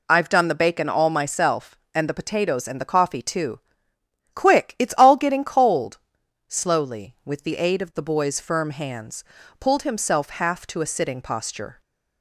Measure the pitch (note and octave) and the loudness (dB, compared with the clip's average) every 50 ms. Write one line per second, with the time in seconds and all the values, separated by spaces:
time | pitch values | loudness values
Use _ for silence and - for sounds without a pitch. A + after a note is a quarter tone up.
0 | _ - D#3+ E3+ E3 - - F3+ F3 E3 D3+ D3+ E3 E3+ E3+ - D3+ D3 F#2+ C#3+ | _ 4 2 2 2 2 2 2 2 2 0 0 0 0 0 -2 -4 -2 0 2
1 | D#3+ D#3+ D#3+ D3 C#3+ C#3+ - - E3+ D3 A#2+ A2+ - - _ _ _ _ _ D#3+ | 2 2 2 -2 -4 -4 -2 0 0 0 0 -2 -8 -14 _ _ _ _ _ -4
2 | D#3+ D3+ D#3 - - - G#3+ G#3+ G#3 F3+ C#3 B2 - - C3 C3 - - - F#3 | -2 -2 -6 -8 -8 -6 -4 -2 -2 -2 -2 -4 -4 -8 -10 -10 -8 0 2 2
3 | F3+ - - B2+ - - - F#3+ E3 B2 G#2+ - _ _ _ _ _ _ _ _ | 2 2 -2 -8 -8 -6 -6 -4 -6 -6 -8 -12 _ _ _ _ _ _ _ _
4 | _ _ _ _ _ _ _ - - G4 F4+ G#3+ - - - _ - - - - | _ _ _ _ _ _ _ 2 4 6 6 6 4 0 -4 _ -4 -2 6 8
5 | C4 C4 D4 B3+ D4 C#4+ C4+ C4+ C#4 - - C4 B3+ A#3 F3+ C#3 A2+ G#2+ - _ | 8 8 8 6 2 0 0 -2 -4 0 2 4 4 4 4 2 -2 -4 -10 _
6 | _ _ _ _ _ _ _ _ _ _ - - - F3+ E3 D#3+ D3 C3 A#2+ G#2+ | _ _ _ _ _ _ _ _ _ _ -10 -6 -2 0 0 0 0 -4 -8 -12
7 | G2 A2+ _ _ _ C#3 C#3+ C#3+ _ D#3+ D#3 - E3+ F3+ F#3 F3+ F#3+ E3+ _ - | -14 -16 _ _ _ -8 -8 -6 _ -8 -4 -2 -2 -2 0 -2 -4 -8 _ -10
8 | D3 D#3 D#3 D3+ D3 C#3+ C#3 - - - E3+ D#3+ D#3 D3+ C#3+ D3 D3+ C3+ B2 A2+ | -6 -2 -2 -2 -2 -2 -4 -6 -6 -4 -4 -2 -2 -4 -6 -8 -8 -8 -8 -10
9 | A2 A2 - - - _ - - - - _ _ - C4 C4+ C#4+ - D4+ A#3 G#3 | -12 -14 -16 -18 -18 _ -20 -20 -20 -20 _ _ -2 0 0 0 -2 -6 -6 -6
10 | - - F3 D3+ C#3+ - - - F3+ E3+ F3+ - - - - E3+ D#3 - - - | -2 0 0 -2 -2 -4 -6 -4 -4 -4 -4 -6 -12 -10 -6 -6 -6 -6 -4 -4
11 | E3+ D3 B2+ B2+ - - B2 A2 - - - - G#2 G#2 - _ _ _ _ _ | -4 -6 -6 -10 -8 -6 -6 -6 -6 -10 -10 -10 -12 -12 -14 _ _ _ _ _
12 | _ _ _ _ | _ _ _ _